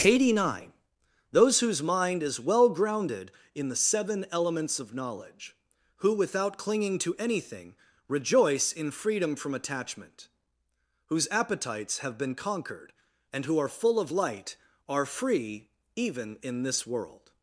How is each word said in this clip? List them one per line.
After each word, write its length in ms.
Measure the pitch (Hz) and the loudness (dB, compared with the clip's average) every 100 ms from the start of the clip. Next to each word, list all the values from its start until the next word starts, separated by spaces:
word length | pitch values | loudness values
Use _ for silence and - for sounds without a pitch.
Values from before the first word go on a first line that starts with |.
Eighty 380 | 190 254 262 214 | 6 6 4 4
nine, 320 | 175 95 - _ _ _ _ _ _ | 2 -2 -12 _ _ _ _ _ _
Those 280 | 147 254 - | 6 6 6
whose 240 | 240 160 | 2 0
mind 400 | 156 185 180 180 | 0 0 0 0
is 160 | 147 120 | -2 -2
well 300 | 127 226 240 | 0 6 6
grounded 640 | 165 214 214 180 104 95 - _ | 4 0 0 -2 -4 -10 -18 _
in 160 | 147 139 | -6 -4
the 60 | |
(seven) 500 | 123 - 214 202 202 190 | 0 2 2 0 -4 -2
elements 480 | 170 170 165 156 - | 0 0 0 -2 -4
of 160 | 117 | -6
knowledge, 600 | 123 127 104 - - - _ _ _ _ _ | -6 -6 -8 -14 -18 -20 _ _ _ _ _
who 180 | 196 | 2
without 420 | 214 180 190 196 196 | 2 0 0 -2 -4
clinging 400 | 196 214 202 190 | -4 -2 0 0
to 160 | 170 - | -2 -2
anything, 560 | 233 214 - 98 87 - _ _ - | -2 -2 -4 -16 -16 -20 _ _ -4
rejoice 680 | 143 127 254 175 135 - | -4 4 6 6 4 0
in 160 | 165 151 | -2 -6
freedom 460 | - 214 214 165 | -2 -2 0 0
from 180 | 143 147 | -2 -4
attachment, 760 | 131 - 139 120 - 80 - - _ _ _ _ _ _ _ _ | -6 -4 -6 -6 -12 -16 -20 -20 _ _ _ _ _ _ _ _
whose 180 | 160 156 | -2 0
appetites 720 | 208 - 196 127 107 104 - | 0 0 -2 -4 -6 -6 -6
have 180 | 139 113 | -6 -4
been 160 | 135 | -4
conquered, 600 | 131 196 196 - 98 - _ _ _ _ | -4 -4 -4 -6 -12 -14 _ _ _ _
and 140 | 135 | -6
who 140 | 135 156 | 0 2
are 100 | 139 | 2
full 300 | - 226 226 | 2 2 2
of 120 | 156 | 0
light, 460 | 175 165 101 - - _ _ - | 0 0 -4 -12 -18 _ _ -4
are 180 | 143 | -2
free 640 | 139 - 262 190 110 104 - _ _ - | -2 -2 0 0 0 -10 -14 _ _ -4
(even) 420 | 240 127 107 107 | -2 -2 -8 -10
in 200 | 131 123 | -6 -4
this 240 | 131 127 113 | -2 -4 -4
world. 460 | 120 87 - _ _ | -6 -6 -12 _ _